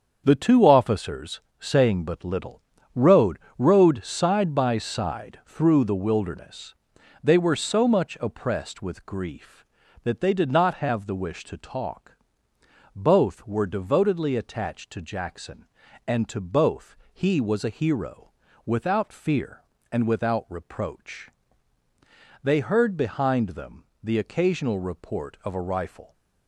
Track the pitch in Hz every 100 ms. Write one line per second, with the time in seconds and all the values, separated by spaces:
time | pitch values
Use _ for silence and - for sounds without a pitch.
0 | _ _ 135 143 - 247 180 135 - 104
1 | - - 73 - _ _ - 143 123 92
2 | 82 82 92 92 120 - _ _ _ 127
3 | 139 190 104 78 _ - 131 202 175 123
4 | - - 175 208 185 139 127 113 - -
5 | 90 113 113 - _ - 165 151 107 98
6 | 104 110 90 78 - - - _ _ _
7 | _ _ - 175 170 139 - 208 240 214
8 | 160 - 113 - 127 95 - - 92 82
9 | - 95 90 71 - _ _ _ _ _
10 | 120 117 185 190 147 151 180 - 139 113
11 | 101 95 90 78 - 90 - - 87 -
12 | _ _ _ _ _ _ _ _ _ 95
13 | 98 190 113 - - 104 101 98 92 147
14 | 202 175 151 123 - 123 95 - - 104
15 | 82 95 85 - - 69 _ _ _ -
16 | - 120 110 113 90 131 147 73 - _
17 | _ _ 185 175 107 107 113 - 156 135
18 | 76 - _ _ _ _ - 113 180 208
19 | 208 - - 139 78 - _ _ _ 120
20 | 113 110 113 117 - 87 - - 92 64
21 | - - - _ _ _ _ _ _ _
22 | _ _ _ - 135 151 127 214 240 175
23 | 120 - 131 131 101 78 64 60 _ _
24 | 104 110 101 - 185 180 139 98 90 85
25 | - 101 69 - 104 92 90 92 85 -
26 | - _ _ _